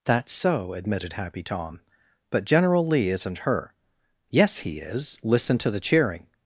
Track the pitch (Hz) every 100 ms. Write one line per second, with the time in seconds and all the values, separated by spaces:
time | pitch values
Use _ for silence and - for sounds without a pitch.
0 | - 120 - - 185 147 92 92 98 98
1 | 87 - 87 92 87 95 82 73 _ _
2 | _ _ _ 110 98 156 180 175 165 151
3 | 95 92 - 90 - 101 - _ _ _
4 | _ _ _ 127 196 - - 76 78 113
5 | 143 - 110 120 - 127 123 101 - 160
6 | 123 85 - _